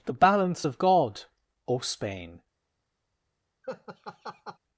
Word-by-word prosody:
the - - -6
balance 180 +3 +3
of 145 -6 -5
God, 175 - +2 0.5
O 125 +1 -2
Spain! 90 -8 -8
135 Hz, 75 wpm, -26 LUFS, -, 0.5 s, balance